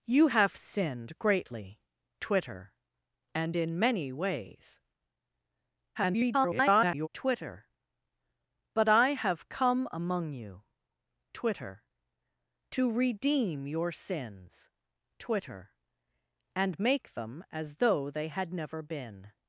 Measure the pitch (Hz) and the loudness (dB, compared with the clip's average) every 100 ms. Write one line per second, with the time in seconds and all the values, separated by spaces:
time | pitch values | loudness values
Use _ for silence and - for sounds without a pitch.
0 | - 262 311 233 196 - - 208 170 120 | 2 6 6 6 4 2 -6 -2 -2 -4
1 | 113 - 214 196 - 117 98 104 _ _ | -10 -2 2 2 0 -10 -10 -16 _ _
2 | _ _ - 196 131 95 98 _ _ _ | _ _ 0 0 0 -12 -14 _ _ _
3 | _ _ _ 160 165 170 165 165 233 220 | _ _ _ -4 0 0 0 2 2 2
4 | 139 131 190 143 95 - - - _ _ | -4 -4 -2 -2 -6 -16 -20 -20 _ _
5 | _ _ _ _ _ _ _ _ _ - | _ _ _ _ _ _ _ _ _ 0
6 | 185 208 247 262 269 226 269 208 185 151 | 2 2 2 2 2 2 6 6 4 0
7 | 156 - 262 240 135 92 _ _ _ _ | -4 -2 -2 0 -4 -10 _ _ _ _
8 | _ _ _ _ _ _ _ - 214 214 | _ _ _ _ _ _ _ 0 6 6
9 | 262 277 214 170 - - 254 247 262 165 | 6 2 -2 -2 -6 0 2 2 -2 -4
10 | 175 180 160 135 107 95 _ _ _ _ | -2 -2 -2 -8 -10 -14 _ _ _ _
11 | _ _ _ - 233 202 107 98 _ _ | _ _ _ -4 -4 -2 -8 -12 _ _
12 | _ _ _ _ _ _ _ - 254 226 | _ _ _ _ _ _ _ 0 2 2
13 | 254 214 277 294 214 143 139 160 170 - | 0 0 0 2 2 -2 -2 -2 -2 -4
14 | - 170 120 98 92 - - _ _ _ | -4 -4 -4 -10 -14 -16 -16 _ _ _
15 | _ _ - 214 - 95 - _ _ _ | _ _ -4 -4 -4 -14 -16 _ _ _
16 | _ _ _ _ _ 185 196 165 226 277 | _ _ _ _ _ -2 -2 2 0 0
17 | - - 110 139 - 160 151 147 240 165 | -2 -8 -8 -10 -10 -8 -8 0 2 2
18 | 139 147 156 170 180 175 151 160 151 151 | 0 -4 -4 -4 -4 -4 -6 -8 -8 -8
19 | 120 98 101 _ | -8 -12 -18 _